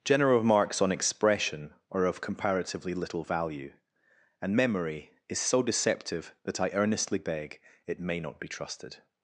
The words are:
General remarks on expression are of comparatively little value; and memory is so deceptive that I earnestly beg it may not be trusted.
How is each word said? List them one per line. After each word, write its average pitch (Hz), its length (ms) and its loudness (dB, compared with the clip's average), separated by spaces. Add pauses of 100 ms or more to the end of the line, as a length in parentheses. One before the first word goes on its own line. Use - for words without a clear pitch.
General 135 360 6
remarks 107 420 4
on 95 100 4
expression 90 800 0 (180)
are 92 140 2
of 90 160 -2
comparatively 95 760 -2
little 85 280 -4
value; 80 500 -4 (680)
and 95 160 0
memory 90 560 0 (160)
is 90 100 -4
so - 240 2
deceptive 104 720 -2 (100)
that - 160 -6
I 92 100 2
earnestly 104 480 0
beg 78 420 -6 (260)
it 85 140 -6
may 87 200 -2
not 78 200 -10
be 82 80 -10
trusted. - 500 -12 (260)